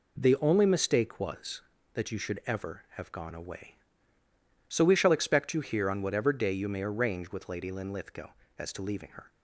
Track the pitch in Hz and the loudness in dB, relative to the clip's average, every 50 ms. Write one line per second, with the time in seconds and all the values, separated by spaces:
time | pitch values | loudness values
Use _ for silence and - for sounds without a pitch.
0 | _ _ _ - 127 127 131 - 151 151 170 202 208 196 185 165 - - 147 123 | _ _ _ 2 4 4 4 6 4 4 6 6 6 6 4 2 2 4 4 2
1 | 113 - - - 101 82 73 - - - - - _ _ _ _ _ _ _ 113 | 2 0 -4 -6 -6 -6 -6 -10 -12 -14 -14 -14 _ _ _ _ _ _ _ -6
2 | 110 - 113 101 - - 104 - _ - 113 104 - 85 80 - - _ - - | -6 -4 -6 -6 -4 -4 -6 -4 _ -4 -4 -4 -4 -8 -10 -12 -16 _ -12 -12
3 | 87 - - - 82 82 80 82 87 87 85 - - - _ _ _ _ _ _ | -10 -10 -10 -10 -10 -10 -10 -10 -10 -10 -12 -12 -14 -20 _ _ _ _ _ _
4 | _ _ _ _ _ _ _ _ _ _ _ _ _ _ - - 165 175 190 175 | _ _ _ _ _ _ _ _ _ _ _ _ _ _ 0 4 6 6 6 6
5 | - 180 165 151 - - 160 143 - - - 160 - - - 107 98 95 98 101 | 6 4 4 4 2 2 2 0 0 0 -6 -6 -4 -2 -2 0 0 0 0 -2
6 | 95 98 98 104 110 143 143 123 113 98 95 95 98 101 101 95 98 107 104 107 | -2 0 -2 2 2 2 2 2 0 0 0 -2 -2 -2 -2 -2 -2 -4 -2 0
7 | 123 113 95 90 87 90 - 92 - - 92 87 87 92 92 95 95 98 98 98 | -2 -2 -2 -4 -6 -6 -8 -10 -8 -6 -8 -6 -6 -6 -6 -6 -6 -6 -6 -8
8 | 85 - _ - 76 - _ _ _ _ _ - - - - - 95 101 101 98 | -8 -10 _ -14 -14 -14 _ _ _ _ _ -10 -10 -8 -8 -6 -4 -4 -4 -6
9 | - - - - - - _ _ | -8 -12 -16 -18 -20 -20 _ _